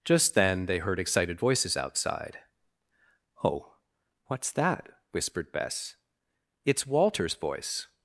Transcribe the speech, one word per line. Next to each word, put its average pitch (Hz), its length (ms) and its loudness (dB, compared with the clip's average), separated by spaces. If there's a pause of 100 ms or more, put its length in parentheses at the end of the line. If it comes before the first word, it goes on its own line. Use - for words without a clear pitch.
Just - 340 4
then 95 320 4
they 90 120 0
heard 92 200 -2
excited 87 420 0
voices 123 380 0
outside. - 600 -4 (1040)
"Oh! 73 340 -2 (500)
what's - 260 -6
that?" - 380 -2 (220)
whispered - 400 -4
Bess. - 440 -6 (680)
"It's 139 220 0
Walter's 143 480 2
voice!" - 520 -6 (180)